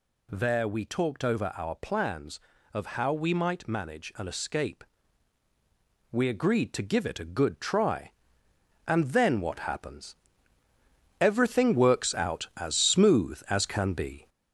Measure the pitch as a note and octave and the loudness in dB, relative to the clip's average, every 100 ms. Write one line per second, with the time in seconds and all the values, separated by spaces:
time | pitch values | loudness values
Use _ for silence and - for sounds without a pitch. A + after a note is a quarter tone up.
0 | _ _ _ G2 A#2+ A#2+ A2 G#2+ G2+ - | _ _ _ -4 0 0 0 -4 -4 -2
1 | E3 C#3+ B2 A2+ G2 - E2 D#2+ - G#3 | -2 -2 -2 0 -4 -6 -8 -8 -4 -2
2 | D#3 D#2+ D2 - _ _ _ G#2+ F#2+ - | -2 -6 -12 -18 _ _ _ -8 -6 -4
3 | C3 D3+ D#3+ F3 F3 F3 - A2 E2 D#2 | -2 -2 0 0 0 -4 -6 -6 -6 -12
4 | - - F#2 - - D3+ B2 - - _ | -14 -10 -8 -8 -6 -4 -4 -8 -20 _
5 | _ _ _ _ _ _ _ _ _ _ | _ _ _ _ _ _ _ _ _ _
6 | _ A#2 B2+ G2+ E3 A3 A#2+ - G2+ A3+ | _ -2 0 0 0 2 0 -6 -2 -2
7 | G3 - D#2+ F#2 C3+ E2+ - G3+ G3 F2 | -2 -8 -8 0 0 0 -2 0 0 -2
8 | - _ _ _ _ _ _ _ - E3 | -8 _ _ _ _ _ _ _ -2 0
9 | C3+ A3+ A#3 A2+ E2 - - C#2+ C2+ C2+ | 2 2 2 2 -2 -6 -6 -6 -10 -16
10 | - - _ _ _ _ _ _ _ _ | -18 -20 _ _ _ _ _ _ _ _
11 | _ _ F#3+ G#3 A#3+ - B3 C3+ B2+ B2 | _ _ 2 4 2 4 4 6 6 6
12 | - - F2 E2 - - E2 - - - | 0 -2 -2 -4 -8 -8 -4 0 2 6
13 | G#3 C#3 D#2+ - - G2+ - - G2 E2+ | 8 6 2 -8 -2 -2 0 -2 -2 -2
14 | C#2+ C#2 - _ _ | -6 -10 -20 _ _